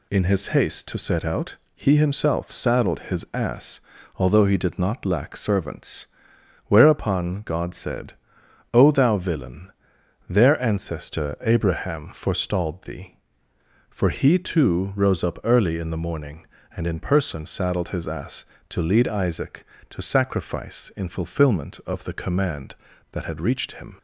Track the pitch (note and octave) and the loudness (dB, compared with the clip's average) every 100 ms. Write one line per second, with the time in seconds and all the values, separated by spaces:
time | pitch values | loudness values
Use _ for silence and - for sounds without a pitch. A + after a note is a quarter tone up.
0 | _ G2 F2+ G2 - C#3+ F2 - - G2+ | _ 0 2 2 2 2 2 -2 -4 -6
1 | - E2+ E2 F2+ - - _ _ C3+ D3 | -2 -2 0 -4 -6 -12 _ _ 2 4
2 | D3+ C3+ D3+ G#2+ - - A#2+ B2 G#2+ D#2+ | 4 2 0 0 -4 -2 2 2 2 -2
3 | - F2 - B2 G#2 A#1 - - _ - | -4 -6 -4 -4 -4 -4 -6 -6 _ -20
4 | - - F#2 G#2+ G2+ F#2+ F2+ - F#2 A#2+ | -20 0 4 4 4 2 0 0 -2 -2
5 | G2+ D#2+ D2+ - - G2+ D#2+ - - - | -2 -2 -4 -6 0 0 -2 -10 -8 -8
6 | - _ _ _ _ _ _ G#2 D3+ D3+ | -8 _ _ _ _ _ _ 6 8 6
7 | A2 F#2 F2 F#2+ - E2 F2 - D#2 B1 | 0 0 -2 -6 -4 -4 -2 -4 -6 -8
8 | - - _ _ _ _ _ A#2+ C#3+ C#3+ | -12 -18 _ _ _ _ _ 6 6 6
9 | B2 G#2 F2+ D2+ B1+ B1 F2+ _ _ _ | 2 2 0 -4 -6 -14 -18 _ _ _
10 | _ _ - F2+ B2+ D3 A#2+ G2+ - E2 | _ _ -2 4 6 4 0 0 -2 -6
11 | - - D2 - G#2+ A#2 G#2+ E2 F#2 D#2+ | -6 -4 -4 -4 2 4 4 0 -4 -8
12 | D#2+ - - F2+ - G2 E2 F2 - A#1+ | -10 -6 -4 -2 -2 -2 -2 -6 -12 -12
13 | F#2 _ _ _ _ _ _ _ _ - | -14 _ _ _ _ _ _ _ _ 0
14 | F#2+ - C3+ F3+ F3+ E3 A#2+ E2+ F#2+ G2+ | 0 4 2 2 2 2 4 2 -2 0
15 | G2 F#2 F2+ - A2+ B2 F#2 E2 E2 D#2+ | 2 2 -2 -2 2 4 4 -2 -4 -4
16 | E2+ D#2+ D2 D#2 _ _ _ - E2+ E2 | -4 -4 -8 -14 _ _ _ -6 -4 -4
17 | - D3 - D#2+ D#2 - F2+ F2 E2+ F2+ | 2 2 2 -6 -6 -2 -2 -2 -2 -4
18 | D#2+ D#2 C#2+ - - _ _ - E2 G#2+ | -4 -8 -8 -10 -12 _ _ -4 2 2
19 | B2 G#2 F#2 E2 D#2 - _ - - - | 2 0 -2 -2 -8 -10 _ -20 -14 -8
20 | - C3 B2+ - - D2 - - - - | -2 0 0 -4 -6 -8 -8 -12 -12 -8
21 | F2+ - E2+ - C#3+ F#2+ C#2+ - - F#2 | -6 -4 -6 2 4 4 -4 -12 -8 -6
22 | - - - F2+ F#2+ D2 C2+ - _ _ | -6 -6 -2 0 -2 -4 -10 -18 _ _
23 | _ E2 D#2+ D#2+ F2+ C3 - - A1+ F#2+ | _ -8 -6 -2 -2 -2 -6 -10 -16 -16